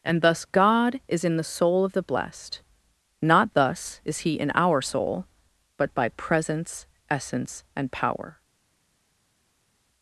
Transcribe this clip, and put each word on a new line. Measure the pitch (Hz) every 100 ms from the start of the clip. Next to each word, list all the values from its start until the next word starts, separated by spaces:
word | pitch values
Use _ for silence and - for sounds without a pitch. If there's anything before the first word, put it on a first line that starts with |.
And | - 156
thus | 165 160
God | - 190 202 226 240 262 -
is | 170
in | 175 165
the |
soul | 160 - 170 185
of | 190
the | 190
blessed; | 175 131 - - - - _ _ _ _ _ _
not | 156 170 220
thus | - 135 175 - -
is | - 156
He | 170 151
in | 143
our | - 175 143
soul, | - 131 90 104 - _ _ _ _ -
but | 143
by | - 117
presence, | - - 160 160 156 165 - - _ _
essence | 143 - 127 123 - _
and | - 135
power. | - 127 - - - _ _ _ _ _ _ _ _ _ _ _ _ _ _ _ _